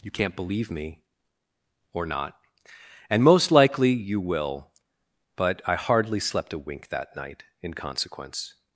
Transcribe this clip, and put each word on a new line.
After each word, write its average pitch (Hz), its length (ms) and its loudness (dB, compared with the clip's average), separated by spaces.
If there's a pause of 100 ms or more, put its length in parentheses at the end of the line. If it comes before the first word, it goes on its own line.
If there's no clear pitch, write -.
You 104 100 -14
can't 98 240 -2
believe 98 360 -4
me 80 300 -8 (920)
or 87 120 -4
not 73 300 -6 (720)
and 110 140 2
most 170 280 6
likely 135 400 6
you 104 280 -2
will 76 520 -4 (640)
but 95 300 0
I 90 100 2
hardly 110 440 0
slept - 340 -4
a 82 60 -8
wink 71 300 -12
that 65 260 -8
night 71 280 -12 (180)
in 85 120 -8
consequence. - 840 -10 (200)